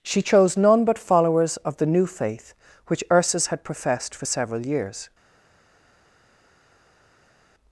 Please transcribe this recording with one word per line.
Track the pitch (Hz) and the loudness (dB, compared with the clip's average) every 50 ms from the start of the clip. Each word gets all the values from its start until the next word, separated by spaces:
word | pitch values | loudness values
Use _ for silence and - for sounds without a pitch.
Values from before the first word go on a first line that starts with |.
| _ | _
She | - - 196 190 | -4 -4 -4 0
chose | - 226 202 190 180 - | 4 4 6 6 4 2
none | 196 196 208 220 233 233 | 2 4 4 4 4 4
but | 220 220 | 0 -2
followers | - - - 185 170 165 165 160 165 165 160 - | -4 0 2 2 4 4 4 2 2 0 0 -4
of | - _ 151 143 | -6 _ -8 -4
the | - 151 | -2 0
new | 151 160 180 185 | 2 2 2 0
faith, | 180 - - 123 107 110 120 - - - _ _ - - _ _ | 0 -4 -6 -6 -6 -6 -8 -16 -20 -20 _ _ -20 -20 _ _
which | - 170 - - _ | -6 -6 -6 0 _
Ursus | 175 175 170 - - 170 - | 2 2 2 2 -2 -4 -4
had | - 170 - _ | -4 -6 -8 _
professed | - 151 - - 147 123 120 - - - | -12 -12 -6 -4 -4 -4 -4 -6 -14 -12
for | - 143 | -10 -8
several | - - 139 123 110 117 117 117 | -6 -4 -4 -4 -4 -6 -6 -4
years. | 131 147 143 101 98 98 - - - _ _ _ _ _ _ _ _ _ _ _ _ _ _ _ _ _ _ _ _ _ _ _ _ _ _ _ _ _ _ _ _ _ _ _ _ _ _ _ _ _ _ _ _ _ _ _ _ _ _ _ _ | -4 -4 -4 -4 -6 -10 -16 -18 -18 _ _ _ _ _ _ _ _ _ _ _ _ _ _ _ _ _ _ _ _ _ _ _ _ _ _ _ _ _ _ _ _ _ _ _ _ _ _ _ _ _ _ _ _ _ _ _ _ _ _ _ _